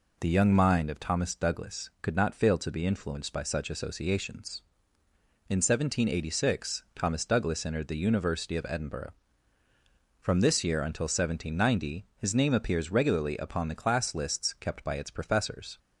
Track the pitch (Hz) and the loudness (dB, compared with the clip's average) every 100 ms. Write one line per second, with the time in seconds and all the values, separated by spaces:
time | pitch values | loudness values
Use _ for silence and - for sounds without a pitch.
0 | _ _ 85 90 101 98 95 87 78 73 | _ _ 2 6 6 8 6 4 2 -4
1 | - 87 87 - 82 80 - - - _ | -2 0 0 0 -2 -2 -8 -12 -14 _
2 | - 82 104 - 113 87 - 78 90 98 | -2 0 0 4 4 4 0 -2 0 0
3 | - 71 - 73 73 76 - 80 - - | -4 -8 -6 -6 -2 -4 -4 -6 -6 -4
4 | 80 98 - - - - _ _ _ _ | -2 -2 -2 -12 -14 -14 _ _ _ _
5 | _ _ _ _ _ 95 - 120 147 - | _ _ _ _ _ 0 4 2 2 0
6 | 113 85 78 - 139 92 - - _ - | 0 0 -2 0 0 0 -4 -8 _ -4
7 | 87 80 - 120 80 80 78 80 76 78 | -2 -2 0 0 0 -2 -2 -4 -4 -2
8 | 95 110 87 82 - 82 - 80 76 65 | 2 2 2 -2 -2 -4 -4 -6 -6 -8
9 | - _ _ _ _ _ _ _ _ _ | -10 _ _ _ _ _ _ _ _ _
10 | _ _ - 90 131 - 87 78 73 - | _ _ 2 4 4 4 0 0 -2 -4
11 | 80 - 82 80 - 80 117 107 76 82 | -2 0 0 -2 -4 0 2 2 -2 -8
12 | - _ 101 117 143 120 - 85 82 107 | -12 _ -2 0 2 2 2 0 2 2
13 | 143 85 73 - - 87 82 78 113 123 | 2 2 0 -4 -6 -4 -4 -2 0 0
14 | - 82 73 - - - - - - 71 | -2 -4 -4 -4 -6 -4 -8 -6 -6 -6
15 | 73 - - 107 - - - - _ _ | -6 -10 0 0 0 -10 -14 -18 _ _